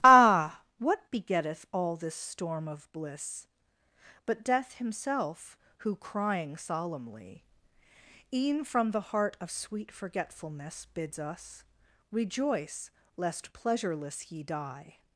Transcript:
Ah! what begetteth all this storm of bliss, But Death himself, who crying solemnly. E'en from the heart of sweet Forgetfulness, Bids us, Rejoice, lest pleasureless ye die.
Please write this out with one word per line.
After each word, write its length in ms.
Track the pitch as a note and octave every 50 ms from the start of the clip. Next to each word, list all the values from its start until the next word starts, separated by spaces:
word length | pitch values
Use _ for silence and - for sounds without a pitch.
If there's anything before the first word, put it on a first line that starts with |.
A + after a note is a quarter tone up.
| -
Ah! 600 | C4 B3+ B3+ A#3+ A3 G3 E3+ D#3 D3+ - - _ _ _ _
what 320 | A#3 D4+ G4+ - - _
begetteth 560 | - A3+ F3 - F#3+ E3+ D3+ D#3 D#3+ - - _
all 240 | - F#3 F3+ E3+ E3+
this 200 | D#3+ E3 D#3+ -
storm 520 | - - - - - F#3 E3 D#3+ D#3+ D#3+
of 240 | D#3 D3+ D3 - _
bliss, 540 | - D#3+ D#3 D3 C#3+ D3 - - - - - _ _ _ _ _ _ _ _ _ _ _ - - - - _
But 180 | - A3+ A3+
Death 360 | A3+ C4 B3+ C4 C4 - - -
himself, 800 | A#3+ A3+ G#3+ - - C#4 C#4 C4+ F#3+ D3 E3 - - - - _ _ _ _ _
who 140 | - A3 G3
crying 600 | - - - - G#3 G3+ G#3 G3+ F3+ D#3+ D3 D3
solemnly. 880 | - - - E3+ D#3+ E3+ F3 E3 C3+ A#2+ A#2 G#2 A2+ F#2+ F#2 - - _ _ _ _ _ _ _ - _ _ - - - - - - _ _
E'en 320 | - B3+ C4+ C#4+ C#4+ D4+ C#4+
from 280 | - - A#3+ A3+ A3+
the 160 | G#3+ G#3+ F#3+
heart 280 | - - G#3 G#3 G3+ - _
of 100 | F3+ E3
sweet 420 | - - - - G#3+ G#3 G#3+ -
Forgetfulness, 960 | - - G3+ F3+ - G3 E3 - - - - D#3 D3+ C#3+ C#3+ D#3+ - - - -
Bids 260 | - E3+ D#3+ D3+ D3+ D#3+
us, 460 | D3+ D3+ E3+ - - - - - - _ _ _ - _ _ _ _ _
Rejoice, 800 | G#3 A3+ A#3 F#3 - B3+ C4+ D4 B3+ D#3+ D3+ - - - - - _ _ _ _ _
lest 380 | - F3+ E3+ D#3+ - - - _
pleasureless 760 | - - A#3 - D#3 - F#3 D#3+ D3+ D3 C#3+ - - - -
ye 120 | E3+ D#3
die. 560 | D3 D3 D#3+ D3+ C#3+ C#3 C3 C3+ D3 - - _ _ _ _